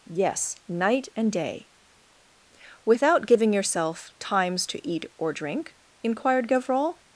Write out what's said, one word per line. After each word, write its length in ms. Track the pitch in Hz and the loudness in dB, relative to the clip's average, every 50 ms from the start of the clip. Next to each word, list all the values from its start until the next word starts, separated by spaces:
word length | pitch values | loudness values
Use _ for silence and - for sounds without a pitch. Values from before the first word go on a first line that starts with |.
| _ | _
"Yes, 480 | - 165 175 190 160 - - - - - - _ | -8 -4 -2 -2 0 0 -2 -6 -6 -8 -12 _
night 420 | - 175 175 180 202 247 269 262 - _ | -8 -4 0 2 2 2 0 -2 -6 _
and 160 | 226 226 220 | 0 0 0
day." 380 | 202 180 151 120 - - - _ _ _ _ _ _ _ _ _ _ _ _ _ _ _ _ _ - - - - - - _ | 0 -2 -4 -4 -8 -10 -14 _ _ _ _ _ _ _ _ _ _ _ _ _ _ _ _ _ -20 -20 -20 -20 -20 -6 _
"Without 420 | 220 226 240 277 302 349 311 - | 2 4 4 6 4 4 2 6
giving 260 | - 240 208 226 220 208 | 6 6 6 6 4 4
yourself 580 | 196 190 - - 180 165 160 165 - - - - - | 2 0 0 0 0 0 -2 -2 -6 -12 -18 -16 -14
times 460 | - - 202 190 185 180 180 180 - | -6 0 0 0 2 0 -2 -2 -4
to 200 | - - - - | -4 -6 -8 -6
eat 180 | - 170 160 - - _ | -4 -4 -4 -6 -10 _
or 160 | - 160 160 143 | -6 -4 -4 -4
drink?" 440 | - 151 147 180 285 320 - - _ _ _ _ _ | -4 -6 -6 -6 -6 -8 -10 -16 _ _ _ _ _
inquired 460 | - 233 226 220 - 269 254 262 247 | -6 -4 -4 -2 0 0 0 0 0
Gevrol. 540 | 220 262 254 254 - 254 262 285 330 349 - _ _ _ | 0 0 0 0 0 0 0 0 -2 -4 -8 _ _ _